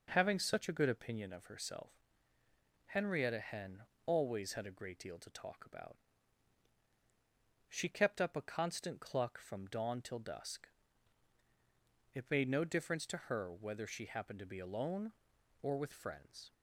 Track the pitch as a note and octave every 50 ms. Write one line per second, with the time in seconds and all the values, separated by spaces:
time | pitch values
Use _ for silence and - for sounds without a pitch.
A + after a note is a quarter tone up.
0 | _ - - F3+ F3+ G3+ G3+ F#3 - - - G#3+ - - E3 - D3+ C3 A#2 -
1 | - - A#2 G#2+ G#2 F#2 F#2 F2 - - G2+ - - - - - - - - _
2 | _ _ _ _ _ _ _ _ _ _ _ _ _ _ _ _ _ - - G3+
3 | G#3 G3+ F#3 D#3 C3 A#2+ A2+ G#2+ - - - G#2+ G2 F#2+ F#2 G2+ A2 _ _ _
4 | _ - E3+ E3 C#3+ B2 A#2+ G#2+ G2 F#2+ - A#2 G2+ G2+ F#2 - G#2 F#2+ F2+ _
5 | - F#2+ E2+ E2+ - - _ - - - - _ - - - G1+ G1+ G1+ - _
6 | _ _ _ _ _ _ _ _ _ _ _ _ _ _ _ _ _ _ _ _
7 | _ _ _ _ _ _ _ _ _ _ _ _ _ _ - - - F3 - -
8 | G#3 G3+ - - F#3 F3 - D3+ - - - - E3 F3 - - - F3 D3 -
9 | - - - C3 B2 A#2 _ - - - A2 G2 F#2+ F#2+ - A#2 A2+ A#2 A#2+ B2
10 | - - B2+ A#2 A2 G#2+ D2+ A1 - - - - - - _ _ _ _ _ _
11 | _ _ _ _ _ _ _ _ _ _ _ _ _ _ _ _ _ _ _ _
12 | _ _ _ C3+ B2+ - D3+ C#3+ C3+ B2+ C3+ C#3+ E3 D#3+ - E3+ - - E3+ D#3+
13 | - - - E3+ - - B2+ A2 F#2+ F2+ F2 F2+ G#2+ G#2+ G#2+ G#2+ A2 - - -
14 | A2+ - - A2+ G#2 - G#2+ G2 G2+ F2+ G2 F#2 F2+ F2+ G2 A2 C3 E3 F#3 G3
15 | G#3+ A3 - _ _ _ _ _ _ _ _ _ - C#3 C#3+ C#3 D3 C#3 - -
16 | - F#2 D#2 C#2+ - - - - - - _ _